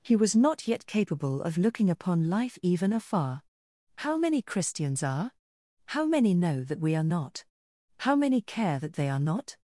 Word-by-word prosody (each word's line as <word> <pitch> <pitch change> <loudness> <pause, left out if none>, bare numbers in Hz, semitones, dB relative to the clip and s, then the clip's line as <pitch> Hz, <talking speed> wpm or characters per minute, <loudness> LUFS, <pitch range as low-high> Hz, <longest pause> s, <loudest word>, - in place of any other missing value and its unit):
He 235 - +4
was 220 -2 +4
not 280 +2 +4
yet 230 +1 -1
capable 150 -10 -2
of 170 0 -4
looking 215 +1 +3
upon 170 -1 0
life 225 +3 -1
even 180 +2 +2
afar! 150 - -2 0.5
How 305 +2 -2
many 320 -4 +2
Christians 155 -8 -2
are? 145 - -2 0.6
How 305 +1 -1
many 285 -11 +4
know 170 -7 +1
that 150 +5 -6
we 155 -1 +1
are 160 - 0
not? 160 -4 -3 0.5
How 275 +3 +2
many 275 -4 +3
care 200 -8 -2
that 150 +3 -7
they 145 -4 -2
are 135 0 -1
not? 160 - -2
180 Hz, 180 wpm, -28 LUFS, 155-230 Hz, 0.6 s, He